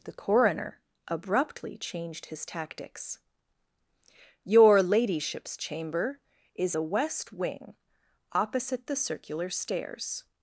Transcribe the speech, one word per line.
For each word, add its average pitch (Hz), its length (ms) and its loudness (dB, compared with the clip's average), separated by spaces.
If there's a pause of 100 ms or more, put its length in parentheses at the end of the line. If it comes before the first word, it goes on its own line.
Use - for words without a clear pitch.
The - 100 -12
coroner 208 680 2 (260)
abruptly 196 680 -4
changed 170 500 -8
his - 160 -10
tactics." - 760 -10 (1300)
Your 208 360 10
Ladyship's 185 760 0
chamber 165 680 -4 (340)
is 175 200 -2
the 160 100 -2
west 208 520 -4
wing - 420 -6 (560)
opposite 240 560 -2
the 277 80 -4
circular 160 540 -6
stairs - 760 -6 (180)